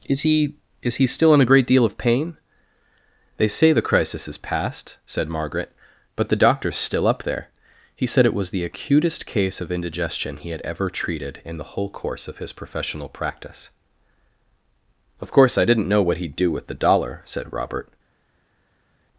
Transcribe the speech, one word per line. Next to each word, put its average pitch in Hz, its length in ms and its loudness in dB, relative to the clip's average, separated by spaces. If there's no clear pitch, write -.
"Is 139 160 0
he 156 320 2
is 120 140 -2
he 135 120 2
still 160 260 4
in 143 80 6
a 131 40 6
great 131 220 4
deal 127 180 6
of 107 140 -2
pain?" 139 380 0
"They 107 100 2
say 160 240 4
the 131 120 4
crisis - 440 0
is - 120 -8
past," - 680 -6
said 80 240 -2
Margaret, 80 420 -4
"but 110 140 -2
the 101 120 2
doctor's 113 360 2
still 90 280 0
up 120 160 2
there. - 300 -6
He 127 120 -2
said 123 180 4
it - 80 2
was 98 160 -2
the 87 160 -2
acutest 151 600 0
case 95 340 0
of 85 100 -6
indigestion 85 640 -4
he 85 120 -12
had 80 120 -8
ever 90 280 -4
treated 73 560 -6
in 82 120 -8
the - 200 -10
whole 101 140 -4
course - 360 -6
of - 120 -12
his 85 120 -8
professional - 580 -6
practice." - 600 -10
"Of - 120 -10
course 135 240 6
I 92 100 4
didn't 107 240 2
know 104 120 4
what 87 160 0
he'd 78 180 -6
do 90 140 2
with 71 160 -4
the - 80 -12
dollar," 82 520 0
said - 280 -8
Robert. 60 400 -8